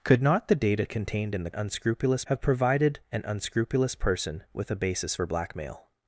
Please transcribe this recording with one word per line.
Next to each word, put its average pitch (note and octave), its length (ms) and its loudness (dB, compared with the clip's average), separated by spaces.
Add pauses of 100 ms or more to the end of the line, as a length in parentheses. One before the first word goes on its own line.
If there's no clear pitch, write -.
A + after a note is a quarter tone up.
Could B2 180 6
not D3+ 260 2
the G3 80 6
data G#2 300 2
contained G#2 500 -4
in F2+ 80 -2
the E2+ 120 -6
unscrupulous A#2 720 0
have - 160 -2
provided C#3 580 2 (140)
an A2 120 -4
unscrupulous A#2 680 0
person F2+ 480 -2 (100)
with G#2 180 -6
a G#2+ 40 0
basis F#2 400 -2
for F2+ 140 -2
blackmail? D#2+ 640 -6 (200)